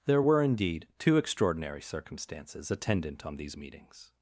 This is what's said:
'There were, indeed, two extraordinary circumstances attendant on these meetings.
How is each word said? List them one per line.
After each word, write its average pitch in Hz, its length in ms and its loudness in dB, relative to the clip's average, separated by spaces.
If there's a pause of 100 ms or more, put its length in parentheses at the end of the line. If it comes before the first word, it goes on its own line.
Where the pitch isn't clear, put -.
'There 143 160 4
were, 151 220 6
indeed, 104 460 0 (100)
two 175 200 4
extraordinary 78 640 0
circumstances - 920 -10
attendant 82 540 -2
on 73 100 -8
these 73 220 -10
meetings. - 560 -18 (100)